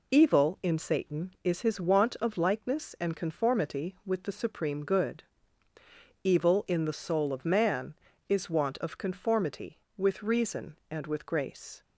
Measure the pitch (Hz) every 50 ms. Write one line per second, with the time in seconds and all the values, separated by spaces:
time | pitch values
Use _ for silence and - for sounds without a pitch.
0 | _ _ 262 285 320 - 180 143 143 156 185 _ - 180 165 160 - - 165 -
1 | - _ 147 151 175 185 - _ _ 180 175 - - 226 214 - 175 170 196 196
2 | 214 240 - - - 233 - 185 165 180 208 - _ 247 269 311 - - - _
3 | 175 170 165 - 175 160 - - 226 233 254 220 156 - - 139 151 185 - _
4 | _ 190 185 185 - 208 190 - - 226 - - 170 147 143 147 147 - 190 190
5 | 156 123 - - - _ _ _ _ _ _ _ _ _ _ - _ - - -
6 | - _ _ _ _ 190 180 165 - 170 180 202 196 - 180 165 160 156 151 -
7 | - - 165 156 151 143 139 131 - 165 180 208 233 208 147 127 131 139 151 _
8 | _ _ _ _ _ _ 196 190 - - 165 160 143 139 139 - - 160 - -
9 | - 185 185 - - 226 226 220 185 147 - - 101 85 - _ _ _ _ -
10 | 185 196 185 - 208 208 233 240 233 - - 120 - 151 151 _ _ _ 165 160
11 | 143 160 151 151 - - 170 156 139 - - - - - - - _ _ _